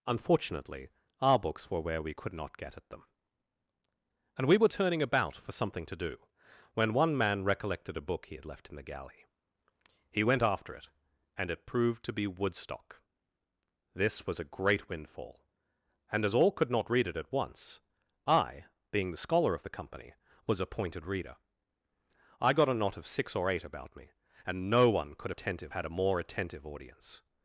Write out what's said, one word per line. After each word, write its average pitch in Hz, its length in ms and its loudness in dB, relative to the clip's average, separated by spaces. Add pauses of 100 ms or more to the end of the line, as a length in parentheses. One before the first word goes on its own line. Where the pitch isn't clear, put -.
Unfortunately, 82 800 -2 (300)
our 131 180 6
books 82 320 -2
were 85 120 0
where 80 200 -2
we 78 120 -6
could - 220 -10
not 78 240 -8
get 71 200 -12
at - 120 -20
them, - 160 -18 (1300)
and 127 100 0
we 175 100 8
were 214 120 8
turning 175 340 2
about 120 320 2
for - 180 -12
something 92 340 -2
to - 100 -8
do, 82 220 -4 (560)
when 110 180 2
one 151 240 2
man 101 260 2
recollected 95 540 -2
a 78 100 -6
book 85 200 -4
he 76 100 -12
had - 80 -16
left 76 240 -14
in 76 80 -14
the 71 60 -12
galley. 69 420 -14 (880)
He 107 120 0
went 120 200 4
after 101 320 0
it, - 140 -18 (480)
and 90 140 -4
it - 160 -6
proved 117 380 0
to 117 80 -4
be 104 140 -2
Woodstock. - 760 -6 (920)
This 101 320 0
was 87 120 -4
a 82 60 -6
great 98 440 0
windfall, 78 540 -10 (680)
and 107 120 0
as 101 100 2
all 170 180 6
could 127 180 0
not 113 200 0
read 120 180 2
it 80 80 -6
at 78 160 -6
once, - 480 -6 (460)
I, 71 380 2 (280)
being 92 180 0
the 80 60 -6
scholar 160 380 2
of - 80 -6
the - 60 -10
company, - 460 -12 (320)
was 98 140 0
appointed 90 440 -4
reader. 90 320 -6 (1040)
I 135 120 4
got 143 160 6
a 127 60 2
knot 104 220 0
of 87 100 -12
six - 280 -6
or 95 160 2
eight 90 140 -2
about 69 320 -14
me, 65 140 -20 (360)
and 92 240 -2
no 123 180 8
one 76 260 2
could - 160 -8
attentive 87 440 -6
had 87 120 -4
a 82 140 -4
more 95 220 2
attentive 85 440 -6
audience. 71 560 -14 (240)